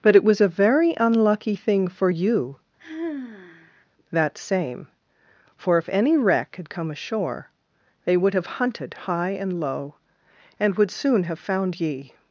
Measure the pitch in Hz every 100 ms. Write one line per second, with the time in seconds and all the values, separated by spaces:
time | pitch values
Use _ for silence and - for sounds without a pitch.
0 | 214 196 208 208 202 170 202 285 339 -
1 | 233 226 214 214 220 202 - 196 185 -
2 | 185 165 190 220 127 143 _ _ 320 320
3 | 330 285 247 208 180 165 165 _ _ _
4 | _ 165 156 - - 190 143 123 147 _
5 | _ _ _ _ _ _ - 170 - 190
6 | 254 320 220 139 147 - 160 - 160 147
7 | - 220 156 131 - _ _ _ _ _
8 | - 180 196 190 170 - 254 - 139 -
9 | - 170 180 196 196 175 147 135 143 _
10 | _ _ _ _ - _ 208 185 202 -
11 | 277 226 165 165 - 190 190 175 160 135
12 | 139 _ _